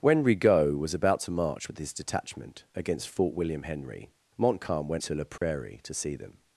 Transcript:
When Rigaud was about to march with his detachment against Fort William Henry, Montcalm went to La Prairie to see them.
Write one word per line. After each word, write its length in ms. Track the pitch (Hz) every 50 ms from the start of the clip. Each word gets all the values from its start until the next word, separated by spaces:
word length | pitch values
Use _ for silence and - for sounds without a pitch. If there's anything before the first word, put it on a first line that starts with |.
When 220 | - 143 156 156 143
Rigaud 540 | 123 110 87 - 110 98 80 76 71 73
was 180 | 71 76 78 90
about 240 | 82 90 95 95 -
to 100 | - -
march 380 | 87 85 85 78 69 - -
with 100 | - -
his 140 | - 76 71
detachment 720 | - - - - - - - - - - - - - - _ _ _
against 360 | 90 82 92 85 - - -
Fort 260 | - - 95 87 -
William 280 | 87 85 82 78 73 65
Henry, 460 | 82 80 73 67 64 52 50 50 - _ _ _ _ _
Montcalm 500 | - 113 123 110 87 - - 87 76 73
went 160 | 73 82 80
to 160 | - - 78
La 100 | 73 73
Prairie 560 | - - - 87 82 78 69 57 50 50 -
to 120 | - - -
see 200 | - - 76 71
them. 280 | - 50 50 50 _ _ _ _